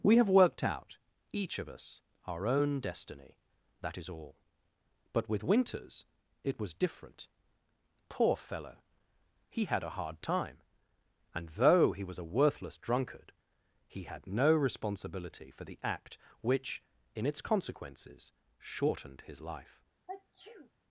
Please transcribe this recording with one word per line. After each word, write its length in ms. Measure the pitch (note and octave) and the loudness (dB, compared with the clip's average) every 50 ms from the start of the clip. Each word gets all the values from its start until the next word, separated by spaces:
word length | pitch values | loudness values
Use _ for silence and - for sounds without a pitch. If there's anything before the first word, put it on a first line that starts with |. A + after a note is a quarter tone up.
| - | 8
We 140 | F3+ A3+ | 8 8
have 120 | A#3 A#3 G3+ | 8 8 8
worked 340 | F#3+ F#3+ F#3 D#3+ - - - | 8 8 8 8 6 0 -2
out, 340 | G#2 D#2 C2 - - - _ _ _ _ _ _ _ | -2 -2 -2 -6 -14 -20 _ _ _ _ _ _ _
each 280 | - - G2+ - - - | -6 -6 -4 -4 -4 -6
of 100 | D#2+ C#2+ | -6 -8
us, 320 | C2 - - - - - _ _ _ _ _ | -10 -12 -14 -16 -16 -18 _ _ _ _ _
our 220 | F#2 F2 E2+ F#2+ | -6 -4 -2 0
own 320 | A2 C3 C#3+ D3 D3 C#3+ C#3 | 2 2 2 2 2 0 0
destiny, 580 | A#2+ F#2+ E2 - - - D2+ C#2 C2+ C2+ - _ _ _ _ _ _ _ _ _ - | -2 -4 -6 -6 -10 -12 -12 -14 -14 -20 -20 _ _ _ _ _ _ _ _ _ -8
that 160 | E2 E2+ F#2 | -6 -6 -6
is 100 | E2 F#2+ | -8 -8
all; 260 | E2+ D#2+ D#2 C#2+ - _ _ _ _ _ _ _ _ _ _ _ _ _ _ _ - | -8 -10 -10 -14 -16 _ _ _ _ _ _ _ _ _ _ _ _ _ _ _ -2
but 160 | A#2 - - | -2 0 0
with 140 | G#2+ G2+ G#2 | -2 -2 2
Winters, 640 | B2 G3+ B3 B3 - - D2 B1+ C2 - - - _ _ _ _ _ _ _ - | 2 2 2 2 0 -4 -6 -8 -10 -14 -16 -16 _ _ _ _ _ _ _ -4
it 160 | C#3+ C3 - | -4 -2 -2
was 140 | G#2+ F#2+ - | -6 -6 0
different. 540 | _ F3+ E3+ - - - - - - - _ _ _ _ _ _ _ _ _ _ _ _ _ _ _ _ _ | _ -2 -2 -2 -8 -18 -18 -16 -18 -20 _ _ _ _ _ _ _ _ _ _ _ _ _ _ _ _ _
Poor 260 | - - A#3+ F#3 G#2+ | 0 2 4 4 4
fellow! 420 | - - - F#2+ E2 D2+ C#2 - - _ _ _ _ _ _ _ _ _ _ _ _ _ | 0 -2 -8 -8 -8 -8 -10 -14 -18 _ _ _ _ _ _ _ _ _ _ _ _ _
he 180 | _ - A3+ A3 | _ -4 -4 0
had 180 | D3+ B2 F#2+ - | 0 0 0 0
a 100 | E2 - | -2 -4
hard 300 | G2 E2+ D#2 E2 - - | -4 -6 -6 -6 -6 -2
time, 340 | - F3 F#3 B2+ D#2 B1 - _ _ _ _ _ _ _ _ _ _ _ _ _ _ _ | 0 0 0 0 -4 -8 -14 _ _ _ _ _ _ _ _ _ _ _ _ _ _ _
and 140 | E2+ E2+ D#2 | -6 -6 -6
though 420 | D2 F#2 B2 D3 F3+ F3+ D#3 A2+ | 0 4 6 6 8 8 6 4
he 120 | - F#2 G2 | 2 -2 -6
was 140 | F2+ F2+ | -6 -6
a 140 | F#2 E2+ D#2+ | -8 -8 -2
worthless 480 | E2+ B2 D3 D3+ - - F#2 E2 - - | 2 4 4 4 2 0 -8 -10 -10 -10
drunkard, 520 | - - A#2+ C3 B2+ - - - C#2+ - _ _ _ _ _ _ _ _ _ _ _ | -2 0 0 0 0 -4 -6 -16 -18 -20 _ _ _ _ _ _ _ _ _ _ _
he 180 | _ - G2 F2 | _ -10 -10 -8
had 200 | - E2+ D2+ - | -8 -10 -12 -8
no 300 | - F#2+ A2+ C3+ D#3 D#3+ | -4 0 2 4 4 4
responsibility 960 | D#3 C#3+ B2 - - - G#2 G2+ - - F#2 D#2+ F#2+ F2 E2+ - - C2+ C2+ | 4 2 0 -2 -2 -2 -4 -4 -4 -6 -6 -6 -6 -6 -8 -10 -12 -14 -16
for 140 | - - F2 | -12 -12 -10
the 120 | F#2+ - _ - | -10 -10 _ -2
act 340 | A2+ F#2 - _ - - _ _ - - _ | -4 -4 -4 _ -16 -20 _ _ -20 -20 _
which, 400 | - A2+ C3 B2+ - - - - _ _ _ _ _ _ _ | 0 2 2 2 0 -6 -10 -10 _ _ _ _ _ _ _
in 120 | - G#2+ | -2 -2
its 160 | C#3+ D3 - | -2 -2 -2
consequences, 880 | - - A3 G3+ - - - - - C#2 C2+ - - - - - - - _ _ _ _ _ | -2 0 0 0 0 -2 -8 -8 -12 -12 -12 -14 -16 -16 -16 -16 -18 -18 _ _ _ _ _
shortened 680 | _ - - - - C#3 D3+ D#3 - - C#2 C2+ - - | _ -14 -12 -4 0 0 0 0 -2 -8 -14 -16 -14 -14
his 160 | - D2 C#2+ | -14 -14 -10
life. 400 | D#2 E2 D#2+ C#2 - - - _ _ _ _ _ _ - G4 F#4+ _ _ _ - - G4+ A#4+ G4 C4 B3 _ _ _ _ | -8 -8 -8 -8 -12 -16 -20 _ _ _ _ _ _ -12 -12 -12 _ _ _ -20 -20 -20 -20 -20 -20 _ _ _ _ _